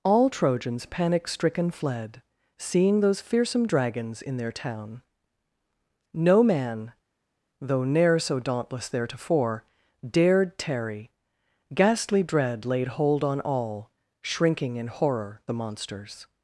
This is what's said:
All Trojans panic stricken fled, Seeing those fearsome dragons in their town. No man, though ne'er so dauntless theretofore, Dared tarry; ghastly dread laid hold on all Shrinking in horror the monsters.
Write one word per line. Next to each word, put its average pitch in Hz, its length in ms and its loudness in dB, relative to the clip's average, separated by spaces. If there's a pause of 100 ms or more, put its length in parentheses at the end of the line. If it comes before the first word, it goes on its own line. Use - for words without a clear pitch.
All 233 260 4
Trojans 127 580 0
panic 170 400 0
stricken 175 420 0
fled, 117 520 -6 (360)
Seeing 196 420 2
those 202 220 2
fearsome 233 460 0
dragons 120 540 -2
in 135 160 -6
their 117 140 -4
town. 110 500 -8 (1120)
No 175 300 6
man, 123 500 0 (680)
though 131 240 0
ne'er 165 340 4
so 143 220 -2
dauntless 123 480 -6
theretofore, 120 760 -2 (440)
Dared 180 500 4
tarry; 113 520 -6 (640)
ghastly 196 480 2
dread 127 440 -2
laid 127 220 0
hold 147 360 0
on 139 160 -2
all 113 500 -4 (320)
Shrinking 156 540 0
in 117 120 -8
horror 110 580 -2
the 123 80 -4
monsters. 104 720 -8 (180)